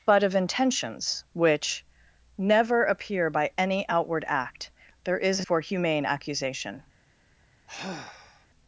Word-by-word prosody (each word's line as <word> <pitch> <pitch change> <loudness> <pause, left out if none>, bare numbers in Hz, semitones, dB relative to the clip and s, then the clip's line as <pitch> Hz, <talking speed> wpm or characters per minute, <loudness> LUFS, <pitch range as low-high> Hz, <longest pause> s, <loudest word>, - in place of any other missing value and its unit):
But 205 -2 +7
of 195 -1 +2
Intentions, 250 +8 0
which 165 -4 +2 0.5
never 225 +4 +4
appear 190 -4 0
by 150 -1 0
any 190 +1 0
outward 165 -1 0
act, - - -3 0.3
there 180 0 0
is 190 0 0
for 175 -3 +1
humane 160 -4 -1
accusation. 140 -2 -4
180 Hz, 105 wpm, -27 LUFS, 155-200 Hz, 0.5 s, But